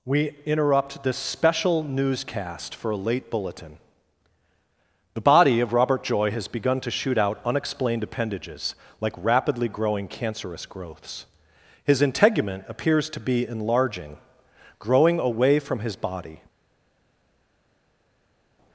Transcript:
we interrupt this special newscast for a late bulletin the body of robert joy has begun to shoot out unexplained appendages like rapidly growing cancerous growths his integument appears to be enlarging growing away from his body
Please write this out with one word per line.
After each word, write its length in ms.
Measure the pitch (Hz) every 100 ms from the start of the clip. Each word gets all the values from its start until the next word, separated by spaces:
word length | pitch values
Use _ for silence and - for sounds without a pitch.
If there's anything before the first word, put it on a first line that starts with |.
we 320 | 127 147 151 -
interrupt 580 | - 156 147 139 139 -
this 140 | 135 123
special 680 | - - 165 170 185 165
newscast 880 | 151 135 135 131 - 104 90 85 -
for 160 | - 113
a 80 | 104
late 320 | 101 127 -
bulletin 480 | 110 92 - 80 76 _ _ _ _ _ _ _ _ _ _ _ _ _
the 80 | -
body 380 | 120 151 160 117
of 140 | 117
robert 280 | 120 123 127
joy 300 | - 110 107
has 160 | 120 98
begun 340 | 120 127 127
to 100 | 123
shoot 280 | - 135 113
out 200 | 104 107
unexplained 560 | 117 139 - - 127 117
appendages 720 | 104 - 113 95 - 73 - - - _
like 140 | 107
rapidly 520 | - 101 123 139 120 117
growing 400 | 101 107 104 98
cancerous 580 | - 113 107 95 85
growths 600 | - 95 85 78 - - - _ _ _ _ _
his 180 | - 135
integument 640 | 139 - 226 220 101 95 -
appears 440 | - 160 156 147
to 80 | -
be 280 | 113 123 120
enlarging 680 | 113 110 120 131 95 73 73 _ _ _ _ - _
growing 400 | 107 131 165 170
away 400 | 123 113 131 147
from 220 | 143 120
his 140 | 113
body 460 | 95 95 92 82 78 _ _ _ _ _ _ _ _ _ _ _ _ _ _ _ _ _ _ _ _ _ _ _